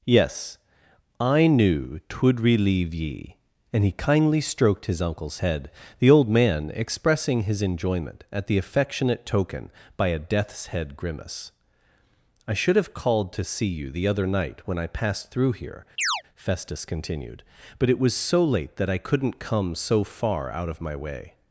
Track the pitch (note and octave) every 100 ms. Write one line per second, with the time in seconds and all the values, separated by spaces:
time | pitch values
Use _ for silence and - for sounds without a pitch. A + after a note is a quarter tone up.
0 | - A#2+ F2 - - - _ _ _ _
1 | _ _ B2 D3 E3 C3+ G2+ D2+ B1+ C2+
2 | _ - B2+ B2 A#2 A#2 G2 F#2 E2+ E2
3 | D#2 A1 - - _ _ _ A2+ G2+ -
4 | - D3+ D#3 D3+ - - A2+ G2 - E2
5 | F2 D#2+ D2+ - F2+ D#2 C#2 - - -
6 | B2+ D3+ A#2 A2+ A#2+ D#2 D2+ - A#2+ -
7 | D#3+ D#3 - A#2+ G2+ G#2 G2+ F2+ F#2 F2+
8 | C#2+ - - G2+ - G2 - C#3+ C3+ -
9 | C3 A#2+ - G#2 F2+ C2+ G1+ - - -
10 | F#2+ D#2+ D#2+ G#2 G2+ - - F2+ D2 C#2
11 | E2+ D2+ - - - _ _ _ _ _
12 | _ _ _ _ - G#2 - G3+ E3+ -
13 | B2+ A2+ F#2 - F#2 - G#2 D#2+ C2+ D2
14 | G2 G2+ F#2+ G2 D2+ - - F2 E2 -
15 | G#2+ G2 - A#2+ C3 A2+ - - - -
16 | - - - _ - F2+ - D#2 - E2
17 | D2+ D#2 A#1+ - _ - - - B2 -
18 | B2+ - - F3 E3 G#2+ C#2 - F#2 F#2
19 | - C#3+ C3 - - A2 F#2 E2 - A2
20 | G2 - A2+ F2 C2 C#2+ E2+ D#2 D#2+ D2
21 | D2 C2 - _ _